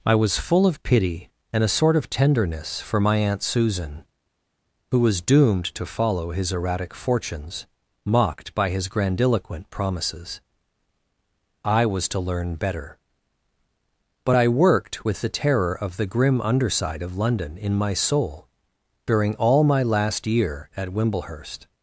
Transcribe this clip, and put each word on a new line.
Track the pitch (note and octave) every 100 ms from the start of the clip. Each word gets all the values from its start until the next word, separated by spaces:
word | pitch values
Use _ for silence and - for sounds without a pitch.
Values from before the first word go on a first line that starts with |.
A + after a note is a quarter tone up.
I | -
was | A2 G#2+ -
full | - F3
of | G3 D3+
pity | - A#2+ F#2 E2+ - _ _
and | A2
a | A2
sort | - D#3
of | D#3+ -
tenderness | - C#3 C3+ F2+ D#2+ - -
for | - G#2+
my | G#2 G#2+
aunt | G#2 G2+
Susan, | - A#2+ A2+ F2+ D#2 D2 - _ _ _ _ _ _ _ _
who | B2+
was | A#2+ F#2
doomed | - C#3+ C3 F#2+ F2 -
to | F2
follow | - A2+ F#2 E2+
his | F2 F2
erratic | F2+ F2+ F2+ F2+
fortunes | - - A#2+ - D2+ D#2 - - _ _ _
mocked | - A#2 G2+ D2+ -
by | - F#2+
his | F#2 F#2
grandiloquent | G#2+ G2 F#2 B2+ A2 - D#2+ -
promises. | - G2 F2+ - E2 E2+ - _ _ _ _ _ _ _ _ _ _ _ _
I | G#2+ A2 A#2
was | F#2+ -
to | G2
learn | F2+ F2 F2 D#2+
better. | G2 E2 C#2+ - _ _ _ _ _ _ _ _ _ _ _ _ -
But |
I | B2+ A#2+
worked | A#2+ F3+ A2+ - -
with | A2+ G2
the | A2+
terror | - C#3+ B2+ F2+
of | F#2 G2 F2
the | G2+
grim | A2+ C3+ B2+
underside | A2 B2+ B2 - E2+ D#2
of | F2+ F2+
London | A2+ A#2 D2+ E2+
in | G2+
my | G2+ G#2
soul | F#2+ - D3 F#2+ D2 _ _ _ _ _ _ -
during | A2 G#2 G#2+
all | A2+ C#3
my | D3+ C#3
last | B2 G#2+ G#2+ - A2
year | A#2 F#2 D2 - -
at | F#2+
Wimblehurst. | G2 A2+ G2+ - D2+ - - - _